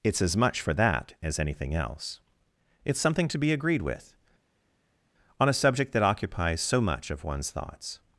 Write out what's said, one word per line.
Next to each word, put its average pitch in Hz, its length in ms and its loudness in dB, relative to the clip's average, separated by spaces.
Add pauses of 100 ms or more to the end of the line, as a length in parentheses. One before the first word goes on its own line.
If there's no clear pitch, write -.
'It's - 180 2
as 87 140 2
much 120 260 2
for 85 120 -2
that 87 480 2
as 78 160 -4
anything 73 380 -4
else. - 440 -6 (680)
It's 143 140 -2
something 160 280 0
to 151 100 -4
be 151 160 0
agreed 156 300 -2
with, - 320 -6 (1200)
on 139 120 4
a 135 40 2
subject 135 380 2
that 107 120 4
occupies 87 580 0
so - 180 2
much 82 300 -2
of 76 160 -6
one's 71 260 -4
thoughts. - 480 -10 (180)